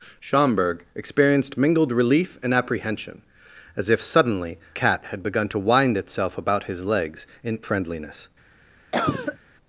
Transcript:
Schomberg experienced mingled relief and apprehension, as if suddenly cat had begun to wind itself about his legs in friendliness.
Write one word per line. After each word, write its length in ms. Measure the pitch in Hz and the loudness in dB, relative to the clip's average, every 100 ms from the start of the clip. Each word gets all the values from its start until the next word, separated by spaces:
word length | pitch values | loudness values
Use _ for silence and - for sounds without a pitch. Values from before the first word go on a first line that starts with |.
| - - | -20 -20
Schomberg 640 | - 139 143 101 90 85 - | -2 2 4 2 0 -2 -10
experienced 640 | - - - 143 143 - 123 | -12 -4 2 4 4 0 0
mingled 340 | 143 160 147 | 2 2 2
relief 460 | 120 120 151 180 - | 2 4 2 0 -6
and 120 | 123 | 0
apprehension, 680 | 127 123 117 110 104 - - _ _ - - - | 0 0 -4 -4 -6 -8 -16 _ _ -20 -20 -10
as 140 | - 98 | -6 2
if 120 | 110 | 2
suddenly 580 | - 165 127 98 85 85 - | 4 2 4 0 -4 -10 -16
cat 300 | - 123 - - | 0 2 2 -4
had 160 | 101 | -6
begun 260 | 101 107 104 | -2 -2 -2
to 100 | 107 | 0
wind 380 | 98 127 135 98 | 4 4 4 0
itself 420 | - - 95 - | -4 -4 -2 -2
about 260 | 90 101 | -2 -2
his 180 | - 90 | -2 -6
legs 440 | 92 104 80 80 - - | -2 -2 -2 -8 -18 -10
in 160 | 117 110 | -8 -8
friendliness. 720 | - 101 82 82 76 - - _ _ _ _ _ _ - 1077 523 453 - _ _ | -2 -2 -2 -6 -10 -16 -20 _ _ _ _ _ _ -2 -2 -2 -8 -12 _ _